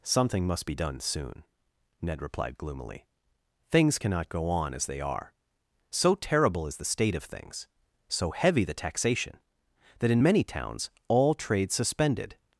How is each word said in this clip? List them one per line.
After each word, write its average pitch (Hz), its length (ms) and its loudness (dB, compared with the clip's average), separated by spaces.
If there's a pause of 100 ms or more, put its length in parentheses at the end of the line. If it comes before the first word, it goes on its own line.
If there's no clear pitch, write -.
"Something 107 440 2
must 87 180 -2
be 76 100 -4
done 73 260 -4
soon," - 440 -8 (580)
Ned 85 200 -4
replied 67 360 -6
gloomily. 67 480 -10 (640)
"Things 156 300 6
cannot 90 320 0
go 82 200 -2
on 80 240 0
as 65 120 -4
they 69 160 -6
are. 69 320 -6 (560)
So 185 260 4
terrible 101 520 2
is 71 100 -8
the 82 80 -10
state 107 300 0
of 78 80 -4
things, - 440 -14 (400)
so 85 240 -2
heavy 165 320 4
the - 100 -2
taxation, - 680 -4 (600)
that 117 120 2
in 120 120 6
many 170 220 6
towns 58 460 -8 (180)
all 135 260 4
trade 98 380 0
suspended. 123 640 -2 (240)